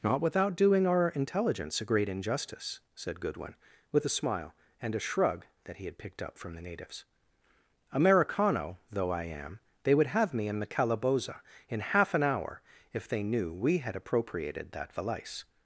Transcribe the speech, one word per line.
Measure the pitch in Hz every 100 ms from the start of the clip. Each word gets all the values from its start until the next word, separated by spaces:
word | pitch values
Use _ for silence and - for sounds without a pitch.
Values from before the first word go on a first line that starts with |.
"Not | 104 131
without | 165 190 202
doing | 175 202 196 185
our | 180 170
intelligence | 151 139 185 220 123 76 -
a |
great | 104 107 101
injustice," | 95 98 139 - - - - _
said | - - 80
Goodwin, | 82 82 76 - - - _
with | 147
a | 143 -
smile | 135 95 80 _ _ _
and | 117
a | 107 -
shrug | - 160 87 - _
that | - 90
he |
had | 92 -
picked | 95 -
up | 78 -
from | 90
the | 82
natives. | 87 85 - - - _ _ _ _ _ _ _ _
"Americano, | - 185 190 147 - 208 117 78 90 _
though | 101 90
I | 87
am, | 85 76 73 - _ _
they | 135
would | 143 139
have | 180 202
me | 120 104
in | 104
the |
calaboza | 104 - 120 113 127 135 - - - - _
in | 110 -
half | 202 196
an | 160
hour | 143 123 80 - _ - _
if | 113 -
they | 113
knew | 104 117 85
we | 85 127 175
had | 120
appropriated | 95 - 120 117 87 76 80 78
that | 78 73
valise. | - 98 107 - - - _